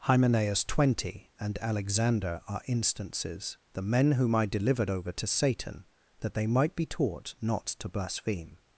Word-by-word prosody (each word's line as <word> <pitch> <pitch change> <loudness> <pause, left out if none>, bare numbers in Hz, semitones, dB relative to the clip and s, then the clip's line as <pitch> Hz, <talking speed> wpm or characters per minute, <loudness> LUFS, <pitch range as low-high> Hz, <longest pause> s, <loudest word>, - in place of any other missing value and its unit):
Hymenaeus 120 -6 +5
twenty 140 -5 0
and 105 -1 -4
Alexander 105 -3 0
are 100 -1 -5
instances, 120 -5 -1 0.2
the 95 - -5
men 125 +8 +4
whom 125 -4 +3
I 110 -1 +3
delivered 110 +2 +1
over 90 -2 -3
to 110 - -5
Satan, 130 +3 +1 0.4
that - - -4
they 110 0 -1
might 135 - +3
be 165 -1 -1
taught 135 - -3
not 110 -1 -2
to - - -6
blaspheme. 90 -7 -5
110 Hz, 150 wpm, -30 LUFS, 100-125 Hz, 0.4 s, Hymenaeus